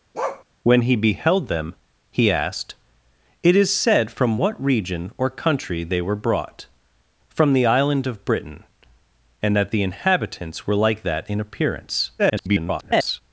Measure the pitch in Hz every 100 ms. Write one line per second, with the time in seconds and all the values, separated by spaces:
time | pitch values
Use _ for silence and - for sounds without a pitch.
0 | _ - 539 - _ _ 120 123 120 120
1 | 110 90 160 190 139 82 78 - _ _
2 | _ - 113 82 78 - - - _ _
3 | _ _ _ _ 170 185 190 - 240 175
4 | 113 - 120 110 180 - 135 123 90 85
5 | 90 - 131 - 165 143 - 85 85 90
6 | 87 104 117 95 - - - _ _ _
7 | _ _ _ - 147 135 117 127 143 143
8 | 127 110 - 107 78 76 - _ _ _
9 | _ _ _ _ 107 104 98 107 95 -
10 | 190 180 110 - 82 - - 104 110 110
11 | 92 78 - 104 104 - 151 80 - -
12 | - - 196 107 92 98 82 78 - 196
13 | - - _